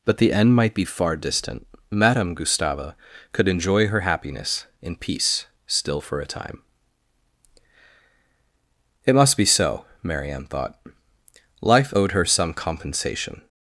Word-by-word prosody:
But 110 - +2
the 115 -1 +4
end 115 +5 +5
might 115 -2 +3
be 95 -4 -2
far 85 -2 -2
distant 75 - -4 0.3
Madame 105 -4 +2
Gustava 80 0 -2 0.4
could - - +1
enjoy 95 +4 +2
her 105 +1 -1
happiness 90 - -3 0.2
in - - -9
peace - - -1 0.2
still 75 0 -1
for - - -7
a - - -8
time. - - -11 2.5
It 130 - +5
must 140 -1 +6
be 105 - +3
so, 100 - +4 0.2
Marianne 70 -1 -6
thought - - -7 0.9
Life 125 +5 +4
owed 100 -1 +1
her 95 -3 +2
some 85 0 +3
compensation. 80 -4 -6
100 Hz, 130 wpm, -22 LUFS, 85-110 Hz, 2.5 s, must